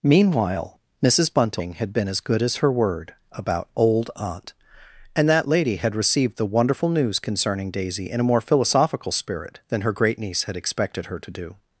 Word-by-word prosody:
Meanwhile 145 - +3 0.2
Missus 155 +6 +5
Bunting 90 - -1
had 100 +3 -6
been 105 -3 0
as 95 +1 -2
good 110 +1 -1
as 120 0 0
her 145 - +3
word 95 -10 -2 0.2
about 85 +1 -4
"Old 115 0 +3
Aunt," - - -9 0.6
and 155 0 +4
that 155 -3 +4
lady 160 +3 +2
had 115 -2 -2
received 115 +5 +2
the 110 -1 -3
wonderful 135 +8 +2
news 140 - +1
concerning 100 -2 -2
Daisy 95 0 -5
in 120 - -4
a 120 0 +2
more 120 -1 +4
philosophical 130 -1 +2
spirit - - -4
than 115 - -2
her 110 +2 0
great 110 +2 +1
niece 100 -5 -2
had - - -7
expected - - -3
her - - -9
to - - -16
do. 85 0 -11
115 Hz, 190 wpm, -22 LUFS, 95-130 Hz, 0.6 s, Missus